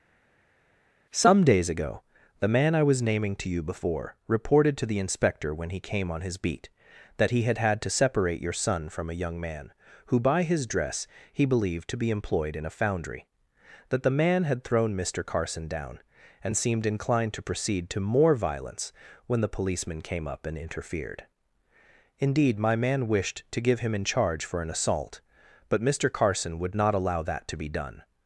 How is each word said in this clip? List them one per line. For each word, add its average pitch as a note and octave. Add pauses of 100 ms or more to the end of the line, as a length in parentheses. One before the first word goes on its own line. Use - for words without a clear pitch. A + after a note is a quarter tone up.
(1120)
"Some F#3+
days F#2
ago D2+ (360)
the G#2
man D3+
I D#3
was C#3
naming G#2+
to -
you E2+
before, E2 (100)
reported C#3+
to B2
the G#2+
inspector F2+
when E2+
he F#2
came F#2+
on D#2+
his F2+
beat, - (480)
that G2+
he A#2
had A#2
had A2
to -
separate F#2
your E2+
son E2
from E2
a E2+
young E2+
man, D#2+ (340)
who B2
by D3
his D#3
dress D#2 (260)
he C#3+
believed G2
to B2
be A#2
employed E2
in D#2
a D#2
foundry; E2 (640)
that B2+
the -
man F3
had C3
thrown A2+
Mister F2+
Carson E2
down, D2+ (440)
and G#2
seemed A2+
inclined A2
to G2+
proceed F#2+
to G2+
more C3+
violence, D2 (340)
when A#2+
the G#2
policeman F2+
came D#2+
up C2+
and D#2
interfered. - (960)
Indeed, C#3
my A2+
man B2
wished G2+
to A#2
give B2
him A2+
in G2
charge F2
for E2+
an D#2+
assault, D#2+ (480)
but G#2+
Mister C3+
Carson F#2
would F2+
not G#2+
allow F2+
that D#2
to -
be D#2
done." D2+ (240)